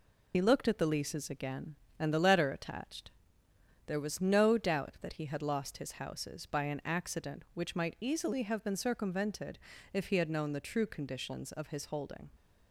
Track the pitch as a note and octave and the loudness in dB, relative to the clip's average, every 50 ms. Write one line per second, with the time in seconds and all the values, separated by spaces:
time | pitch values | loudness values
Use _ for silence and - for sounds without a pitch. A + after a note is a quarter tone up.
0 | _ _ _ _ _ _ - F3+ F#3 G#3+ C4+ - - A#3 G#3 - E3+ D#3 D#3 D3 | _ _ _ _ _ _ 0 4 8 8 6 8 6 0 2 4 2 2 2 0
1 | C#3 - - D3+ - - C3+ - - C3 C3 C#3 C#3+ D#3 D3 _ - _ - - | 0 -2 -4 -6 -6 -6 -8 -6 -6 -6 -6 -6 -8 -10 -12 _ -20 _ -6 -2
2 | D#3+ D#3 D3+ D#3 E3+ F#3+ G3 F3 D3+ C3+ - - - - - - - _ - - | 0 2 4 6 8 8 8 8 6 2 0 -6 -8 -8 -8 -8 -8 _ -14 -16
3 | _ - - - _ _ _ _ _ _ _ _ - _ - _ _ - D3+ D3+ | _ -18 -20 -20 _ _ _ _ _ _ _ _ -20 _ -20 _ _ -4 -4 -2
4 | C#3 D3+ - - F#3 F#3+ G3 G3+ G#3+ A3 A#3 A3 - F#3 D#3+ C#3+ - - - - | -2 -4 -2 0 2 6 6 8 8 8 6 6 4 2 2 2 0 -4 -10 -10
5 | - - - - D#3+ C3+ D#3+ D3 D3+ D3 C#3+ C#3 C#3 - - - D3 - - - | -10 -10 -8 -6 -6 -4 -4 -2 0 0 0 -2 -2 -6 -10 -10 -10 -10 -8 -8
6 | C3+ - - - - - - E3+ - - - D3 C#3+ D3 D3 C#3 _ - E3 F3+ | -8 -8 -6 -8 -10 -10 -10 -14 -10 -4 -2 -2 0 0 -4 -4 _ -2 -2 -2
7 | - - - E3 - C#3+ C#3+ - - - - F3 F3 - - F3+ E3+ E3+ - - | -4 -4 -6 -6 -6 -6 -10 -10 -14 -10 -6 -6 -6 -4 -2 -2 -2 -2 -2 -4
8 | G#3+ B3+ D#4 D#4+ - D#4+ D4 C4 A#3 G3 A3+ G#3 - G#3 G3 F3+ - B3 A#3 - | -2 -2 -2 0 0 0 0 0 0 0 -2 -2 0 -2 -2 0 0 -2 0 0
9 | G#3+ F#3+ E3+ F#3+ G#3 G#3+ F#3+ - D#3 C#3+ - - - - - - - - - G3 | -2 -2 0 0 -2 -2 -2 -6 -8 -10 -10 -12 -16 -18 -18 -18 -16 -4 -4 -4
10 | F3+ - G3 F3+ E3 D#3 D#3+ D#3 D3+ D3 C#3+ C#3+ - - - A#3 A3 - - - | 0 2 2 2 2 2 0 -2 0 -2 -2 -4 -6 -2 0 0 0 0 -2 -8
11 | C#3+ C3 C3 B2+ - - C3 B2+ C3 - - D3+ D3+ - - C#3+ - - - D3 | -6 -6 -6 -6 -6 -6 -6 -8 -8 -8 -8 -8 -8 -6 -6 -8 -6 -6 -6 -6
12 | C3+ - - - - D3+ - - _ _ _ _ - _ | -6 -6 -10 -12 -14 -16 -18 -20 _ _ _ _ -20 _